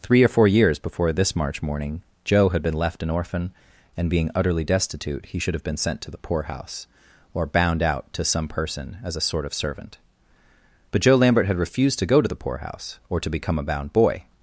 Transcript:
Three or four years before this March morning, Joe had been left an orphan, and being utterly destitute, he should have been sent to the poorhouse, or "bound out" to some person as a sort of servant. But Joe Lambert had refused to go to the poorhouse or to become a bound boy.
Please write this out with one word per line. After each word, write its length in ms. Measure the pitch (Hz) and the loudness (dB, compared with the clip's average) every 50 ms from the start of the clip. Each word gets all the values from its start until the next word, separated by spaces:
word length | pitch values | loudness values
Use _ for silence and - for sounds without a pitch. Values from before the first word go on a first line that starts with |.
| - | 2
Three 200 | - 123 123 123 | 4 6 6 6
or 40 | |
four 200 | 113 - 120 110 | 6 6 6 6
years 320 | 101 98 113 110 85 73 - | 6 6 6 4 4 2 0
before 340 | - 82 - - 87 82 78 | -6 -10 -4 0 0 0 2
this 220 | 82 98 - - | 0 -2 0 0
March 260 | 85 78 69 - - | -2 -4 -4 -4 -4
morning, 400 | - 73 73 73 73 73 78 85 - _ _ _ _ | -4 -4 -4 -4 -4 -6 -8 -10 -12 _ _ _ _
Joe 260 | - 104 101 101 92 | 2 4 4 4 4
had 140 | 87 82 76 | 2 0 0
been 100 | 82 78 | 0 -2
left 300 | 78 82 82 - - 82 | 0 -2 -2 -4 -4 -4
an 80 | 80 | -2
orphan, 420 | 80 85 87 - - 87 87 92 _ _ _ _ _ _ _ _ _ | -2 -2 -4 -4 -4 -6 -6 -6 _ _ _ _ _ _ _ _ _
and 140 | - 87 82 | -4 -2 0
being 220 | 87 85 80 - - | 2 0 0 0 -2
utterly 300 | 90 87 90 85 82 78 | 0 0 0 0 0 0
destitute, 640 | 76 92 95 - - - 76 - 76 71 - - | 0 0 0 0 -4 -8 -10 -8 -8 -8 -8 -8
he 120 | - - | -8 -8
should 180 | 90 - - 82 | -6 -4 -4 -4
have 80 | 78 | -4
been 140 | _ 80 76 | _ -6 -6
sent 240 | - - 85 78 - | -4 -4 -4 -6 -6
to 80 | - - | -10 -14
the 80 | 78 - | -14 -16
poorhouse, 680 | - - 87 78 73 - 69 64 - - - - - _ _ _ _ _ _ _ _ _ _ | -6 -4 -4 -4 -2 -6 -10 -12 -12 -14 -14 -16 -16 _ _ _ _ _ _ _ _ _ _
or 120 | 87 82 | -4 -4
"bound 360 | 73 - 85 87 87 82 80 | 0 2 2 2 2 2 2
out" 300 | 82 78 73 65 - _ | 2 0 0 -2 -6 _
to 100 | - - | -8 -6
some 240 | 82 - - 87 80 | -4 -2 -2 -2 -4
person 520 | 76 - - 80 76 - 71 67 67 80 92 | -4 -4 -4 -4 -4 -6 -10 -10 -10 -12 -10
as 140 | - 90 85 | -10 -8 -6
a 40 | 80 | -6
sort 240 | - - - 80 71 | -6 -4 -4 -4 -4
of 100 | 71 - | -6 -6
servant. 440 | - - 76 69 - - - - _ _ _ _ _ _ _ _ _ _ _ _ _ _ _ _ _ _ _ | -6 -6 -6 -6 -8 -14 -18 -20 _ _ _ _ _ _ _ _ _ _ _ _ _ _ _ _ _ _ _
But 100 | - 104 | -2 2
Joe 160 | - 127 135 | 6 6 6
Lambert 300 | 127 127 127 120 113 92 | 8 6 6 6 4 2
had 120 | 98 95 87 | 2 0 0
refused 400 | 85 - - - 131 139 - - | -2 -4 0 0 0 0 0 -2
to 80 | 95 | 0
go 140 | 87 123 151 | 4 4 4
to 80 | 127 - | 4 2
the 80 | - | -4
poorhouse 600 | - - 67 64 69 - - - - - - - _ _ _ | -4 -6 -8 -6 -6 -10 -12 -12 -12 -14 -16 -16 _ _ _
or 100 | 92 82 | -4 -2
to 100 | - 80 | -2 -2
become 280 | 76 76 - - 85 78 | -4 -4 -2 -2 -2 -2
a 60 | 71 | -2
bound 280 | 78 73 71 71 73 | -2 -4 -4 -6 -2
boy. 300 | - 110 113 92 50 - - _ _ _ | 2 2 2 2 0 -4 -12 _ _ _